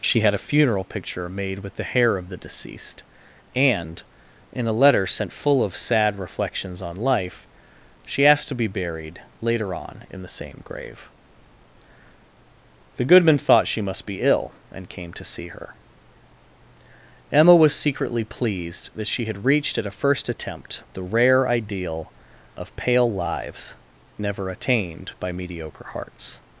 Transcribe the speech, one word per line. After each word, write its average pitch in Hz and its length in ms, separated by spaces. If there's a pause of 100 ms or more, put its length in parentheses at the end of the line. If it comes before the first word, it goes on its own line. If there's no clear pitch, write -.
She - 180
had 104 120
a 101 60
funeral 127 440
picture 90 460
made 95 300
with 95 160
the 107 80
hair 117 340
of 90 120
the 92 80
deceased, - 640 (520)
and, 92 460 (500)
in 120 160
a 110 60
letter 117 320
sent 95 260
full 139 320
of 98 140
sad 107 400
reflections 95 640
on 87 160
life, 104 460 (600)
she - 220
asked 147 220
to 135 80
be 117 120
buried 87 520 (220)
later 110 340
on - 340
in 92 140
the 90 40
same - 360
grave. - 440 (1900)
The 127 80
goodman 165 320
thought 117 300
she - 140
must 98 260
be 98 140
ill, 123 320 (200)
and 92 160
came 85 240
to - 100
see 87 240
her. - 280 (1600)
Emma 165 240
was 156 180
secretly 117 500
pleased 92 720
that 104 120
she - 180
had 101 200
reached 143 320
at 101 80
a 101 60
first - 380
attempt - 520 (140)
the 95 80
rare 123 440
ideal 98 640 (460)
of - 180
pale 123 360
lives, 82 640 (420)
never 101 320
attained 90 720
by 92 120
mediocre 87 640
hearts. - 480 (200)